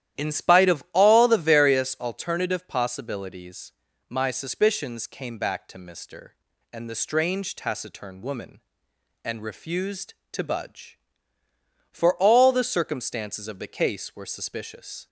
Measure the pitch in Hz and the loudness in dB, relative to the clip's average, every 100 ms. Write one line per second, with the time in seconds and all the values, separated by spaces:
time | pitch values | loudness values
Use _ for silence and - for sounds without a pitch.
0 | _ - 151 - - 180 190 151 - 185 | _ -6 -6 -2 6 6 6 2 0 4
1 | 208 226 240 220 156 151 143 131 131 - | 8 8 6 4 4 6 6 4 0 -6
2 | 123 - - 170 180 180 _ 131 123 - | -8 -6 -6 -4 -2 -4 _ -2 -2 -4
3 | 113 101 95 90 90 90 - _ _ _ | -8 -6 -6 -10 -14 -14 -18 _ _ _
4 | _ 127 131 - 131 - 214 - 131 117 | _ -4 -2 -4 -8 2 2 2 -6 -8
5 | - - 127 113 104 92 - 95 87 82 | -12 -10 -10 -4 -4 -4 -10 -16 -14 -14
6 | - 85 90 _ _ _ _ 117 117 113 | -16 -16 -18 _ _ _ _ -12 -8 -8
7 | - 151 170 190 190 - 120 107 101 - | -2 0 0 -2 -6 -6 -4 -4 -8 -12
8 | 98 95 113 131 85 80 _ _ _ _ | -14 -10 -8 -8 -10 -18 _ _ _ _
9 | _ _ 120 113 107 - 160 175 190 196 | _ _ -8 -6 -8 -10 -6 -6 -4 -8
10 | - _ _ - 143 98 - - - _ | -14 _ _ -8 -4 -4 -6 -18 -20 _
11 | _ _ _ _ _ _ _ _ _ - | _ _ _ _ _ _ _ _ _ 2
12 | 170 - 196 240 262 254 240 180 160 135 | 2 4 6 8 6 4 0 -2 -2 -4
13 | - 117 107 - 104 98 104 - 156 101 | -4 -6 -6 -8 -10 -10 -12 -2 -2 -2
14 | - - 98 - - 113 104 - - - | -10 -12 -12 -10 -8 -8 -10 -14 -16 -16
15 | - | -16